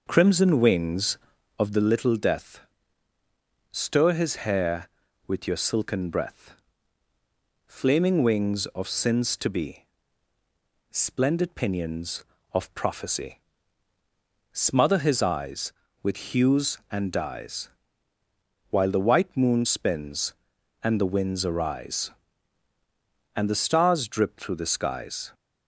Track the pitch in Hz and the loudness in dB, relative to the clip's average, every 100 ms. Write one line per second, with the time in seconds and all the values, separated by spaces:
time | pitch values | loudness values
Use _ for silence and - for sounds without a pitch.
0 | - - 196 175 185 143 117 87 82 87 | 4 6 6 6 4 6 6 4 0 -2
1 | 101 - _ _ _ - 104 104 104 113 | -4 -6 _ _ _ -4 0 2 2 2
2 | 127 113 101 76 - - _ _ _ _ | 2 2 0 -2 -6 -20 _ _ _ _
3 | _ _ _ _ _ _ _ - - 143 | _ _ _ _ _ _ _ -10 0 4
4 | 170 165 165 - 110 98 87 85 - _ | 4 2 -2 -4 -2 0 0 -2 -8 _
5 | _ _ - 98 - 87 - 113 104 98 | _ _ -6 -4 -4 -4 -2 -2 -2 -4
6 | 90 87 - _ - - _ _ _ _ | -2 -4 -4 _ -20 -20 _ _ _ _
7 | _ _ _ _ _ _ _ - 131 151 | _ _ _ _ _ _ _ -2 2 2
8 | 185 180 120 107 101 101 98 - 95 - | 2 2 2 2 0 -2 -6 -8 -6 -4
9 | 120 117 120 - 110 92 71 - _ _ | 0 0 -2 -4 -4 -2 -6 -10 _ _
10 | _ _ _ _ _ _ _ _ _ - | _ _ _ _ _ _ _ _ _ -8
11 | - - 131 165 175 - 110 90 82 82 | -6 0 0 0 -2 -2 -2 -2 -4 -6
12 | 85 - - _ _ 92 - - 98 - | -8 -12 -14 _ _ -4 -4 -4 -4 -4
13 | 90 - 65 - _ _ _ _ _ _ | -8 -8 -8 -14 _ _ _ _ _ _
14 | _ _ _ _ _ - - 131 147 190 | _ _ _ _ _ -4 0 4 4 4
15 | 147 127 98 76 69 69 - _ _ _ | 2 2 0 0 -6 -10 -12 _ _ _
16 | 98 98 - 123 127 143 143 - _ 101 | -4 -4 -4 2 4 2 -2 -8 _ -6
17 | 98 87 76 62 57 - - _ _ _ | -2 -4 -4 -8 -10 -12 -14 _ _ _
18 | _ _ _ _ _ _ _ 98 95 95 | _ _ _ _ _ _ _ 0 2 2
19 | 101 139 196 131 127 120 120 - 104 82 | 4 2 2 0 2 2 0 -2 -2 -2
20 | 73 73 - _ _ _ _ _ 113 110 | -6 -8 -10 _ _ _ _ _ -2 0
21 | 95 98 95 92 92 85 80 65 - - | 0 0 -2 -2 -4 -2 -4 -6 -10 -10
22 | - _ _ _ _ _ _ _ _ _ | -10 _ _ _ _ _ _ _ _ _
23 | _ _ _ - 104 107 - 160 175 170 | _ _ _ -4 -2 -2 0 4 4 2
24 | 113 - 101 _ - 85 82 - 73 64 | -2 -2 -2 _ -8 -6 -4 -4 -4 -6
25 | 53 - - _ _ _ | -10 -12 -14 _ _ _